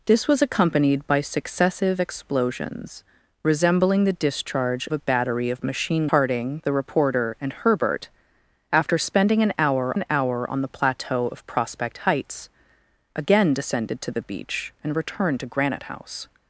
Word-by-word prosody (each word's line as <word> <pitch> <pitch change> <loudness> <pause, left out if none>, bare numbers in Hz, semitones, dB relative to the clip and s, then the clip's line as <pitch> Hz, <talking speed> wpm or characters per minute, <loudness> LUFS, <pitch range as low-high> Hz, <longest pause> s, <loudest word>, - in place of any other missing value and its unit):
This 220 0 +4
was 290 -2 +4
accompanied 150 - +3
by 145 0 +3
successive 180 +6 0
explosions, 130 -8 -4 0.4
resembling 180 +5 +4
the 190 -3 0
discharge 135 -3 -1
a 155 - -1
battery 125 -2 0
of 125 +1 -6
machine 155 +5 -1
Harding, 135 -1 +1
the 140 - 0
reporter, 135 -4 0
and 135 -1 -4
Herbert, 225 +7 0 0.6
after 170 - +4
spending 205 +6 +3
an 210 -3 +2
hour 135 0 +1
an 200 - -2
hour 125 -4 0
on 135 - -2
the 135 - -3
plateau 130 -2 -1
of - - -14
Prospect - - -3
Heights, 60 - -1 0.7
again 170 +1 +4
descended 125 -5 -3
to - - -4
the - - -4
beach, - - -6
and 150 +1 -4
returned 160 - -1
to - - -7
Granite 140 +2 -1
House. - - -10
145 Hz, 145 wpm, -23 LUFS, 130-180 Hz, 0.7 s, This